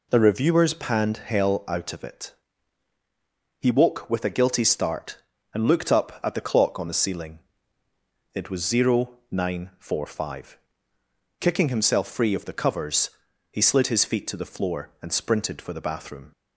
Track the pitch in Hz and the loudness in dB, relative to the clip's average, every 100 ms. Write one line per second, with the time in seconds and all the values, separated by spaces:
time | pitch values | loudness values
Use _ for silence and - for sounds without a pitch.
0 | _ 120 107 101 147 165 165 - - 113 | _ 6 6 6 2 4 2 0 0 0
1 | 107 107 - 110 98 98 - 87 - - | 2 -2 -2 0 2 0 -2 -6 -6 -10
2 | - - - _ _ _ _ _ _ _ | -12 -14 -18 _ _ _ _ _ _ _
3 | _ _ _ _ _ _ 127 117 165 - | _ _ _ _ _ _ 2 4 4 2
4 | - 117 104 90 127 127 113 - 87 82 | -4 -2 0 2 2 2 0 0 -2 -2
5 | - - _ _ _ 110 113 165 - 117 | -10 -18 _ _ _ -2 2 2 4 2
6 | - - 110 110 - 123 95 - 85 85 | 2 -6 -4 -4 0 2 2 0 -4 -2
7 | 98 87 80 80 _ _ _ _ _ _ | -2 -4 -8 -14 _ _ _ _ _ _
8 | _ _ _ 101 90 92 85 120 123 120 | _ _ _ -10 -6 -6 0 2 4 2
9 | 123 - _ 92 92 90 92 _ - 80 | 0 -10 _ -4 -2 -4 -10 _ -6 -6
10 | 73 - 76 69 - - _ _ _ _ | -4 -8 -8 -8 -14 -20 _ _ _ _
11 | _ _ _ _ 175 175 151 120 107 110 | _ _ _ _ -2 2 0 2 2 2
12 | 90 - 113 95 - - 139 90 76 - | 0 -2 0 0 -4 -2 -2 -2 -4 -2
13 | - _ _ _ _ - - 139 127 117 | -4 _ _ _ _ 0 2 4 2 0
14 | - 107 - 87 87 - 95 78 71 _ | 0 -2 -4 -8 -10 -4 -4 -4 -10 _
15 | 85 - - 110 - 80 - 80 78 78 | -4 -4 0 0 0 -8 -10 -6 -6 -6
16 | - 69 71 _ _ | -10 -14 -16 _ _